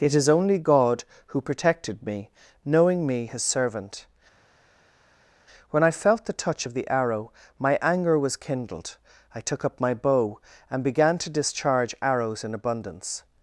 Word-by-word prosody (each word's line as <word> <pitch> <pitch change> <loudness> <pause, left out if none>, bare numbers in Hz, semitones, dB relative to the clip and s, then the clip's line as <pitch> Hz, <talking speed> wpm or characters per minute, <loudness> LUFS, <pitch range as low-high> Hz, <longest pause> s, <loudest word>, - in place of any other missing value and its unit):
It 145 0 +3
is 145 -1 +4
only 185 +6 +5
God 140 -8 +4 0.2
who 140 - -3
protected 165 +3 -1
me, 105 -1 -8 0.3
knowing 170 +3 +4
me 125 -4 -2
His 115 +1 -7
servant. 115 -6 -2 1.6
When 150 +1 +3
I 165 - +7
felt 210 +7 +2
the 205 - -3
touch 165 -8 -3
of 130 -2 -9
the 130 - -5
arrow, 115 -4 -1 0.2
my 135 +2 +2
anger 165 0 +3
was 135 -3 -1
kindled. 125 -7 -8 0.3
I - - -10
took - - -5
up - - -3
my 125 0 +1
bow 120 -3 +1 0.3
and 130 0 -2
began 155 +6 +3
to 170 - -4
discharge 140 -5 0
arrows 120 -5 -1
in 110 - -8
abundance. 115 -2 -6
135 Hz, 155 wpm, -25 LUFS, 120-160 Hz, 1.6 s, I